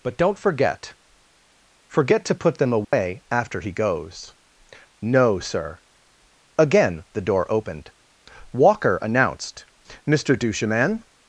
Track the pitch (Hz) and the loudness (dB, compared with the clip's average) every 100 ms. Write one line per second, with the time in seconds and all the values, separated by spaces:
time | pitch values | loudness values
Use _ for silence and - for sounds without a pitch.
0 | 123 - 175 196 208 139 120 - - - | -8 0 0 2 -2 2 0 -2 -12 -20
1 | _ _ _ _ _ _ _ _ _ - | _ _ _ _ _ _ _ _ _ -2
2 | 139 220 - 180 170 - 131 113 104 131 | 2 2 2 0 0 0 0 0 0 -2
3 | 92 101 _ 120 117 95 90 90 107 80 | -2 -8 _ -4 -2 -8 -8 -4 -4 -4
4 | 82 - - _ _ _ _ - - _ | -8 -16 -20 _ _ _ _ -20 -20 _
5 | 107 131 123 95 - 92 76 82 _ _ | 0 2 4 0 -4 -6 -8 -14 _ _
6 | _ _ _ _ _ - 156 196 127 80 | _ _ _ _ _ 0 4 4 2 -4
7 | - 107 92 95 - 110 101 78 - _ | -8 -6 -2 0 0 -4 -4 -14 -16 _
8 | _ _ - - - 123 165 214 131 87 | _ _ -20 -20 -12 4 4 4 0 0
9 | 110 120 113 - - - - _ - - | 0 2 0 -2 -14 -16 -20 _ -20 -10
10 | - 147 - 123 117 101 107 110 147 220 | -2 0 2 0 0 -2 -2 0 0 -2
11 | _ _ | _ _